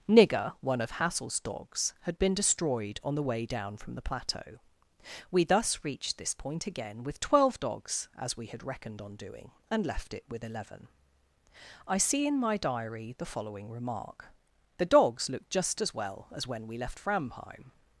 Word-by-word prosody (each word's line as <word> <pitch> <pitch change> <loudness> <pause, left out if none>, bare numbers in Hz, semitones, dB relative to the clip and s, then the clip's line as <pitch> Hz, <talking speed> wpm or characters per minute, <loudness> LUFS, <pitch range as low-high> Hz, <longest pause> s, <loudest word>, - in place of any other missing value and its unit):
Nigger, 220 -3 +9
one 130 -3 0
of 115 - -3
Hassel's 170 +2 0
dogs, - - -2
had 175 -2 -5
been 190 +1 +4
destroyed 125 - +3
on 140 - -2
the 150 - 0
way 115 -4 -1
down 105 -2 -5
from - - -12
the - - -9
plateau. - - -5 0.7
We 180 -1 +6
thus 190 +7 +4
reached 145 -4 -3
this - - -1
point 160 +8 -7
again 115 - -7
with 145 +2 -7
twelve 275 -4 +6
dogs, - - -3
as - - -3
we 115 -2 -9
had 115 +2 -12
reckoned 115 -5 -9
on 100 0 -12
doing, - - -14 0.2
and - - +1
left - - -6
it - - -9
with 115 0 -9
eleven. 110 -3 -10 1.0
I 190 - +1
see 285 +9 +5
in 290 -1 +2
my 220 -4 +2
diary 115 - -4
the 170 - -6
following 105 -4 -8
remark: 120 +1 -8 0.5
"The 180 - +2
dogs 130 - +7
look 125 - -7
just 185 +2 +1
as 210 -7 0
well 95 -1 -7
as 145 -4 -5
when 115 -4 -7
we 115 +1 -9
left 125 0 -7
Framheim." 195 - -4
130 Hz, 180 wpm, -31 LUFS, 115-185 Hz, 1.0 s, Nigger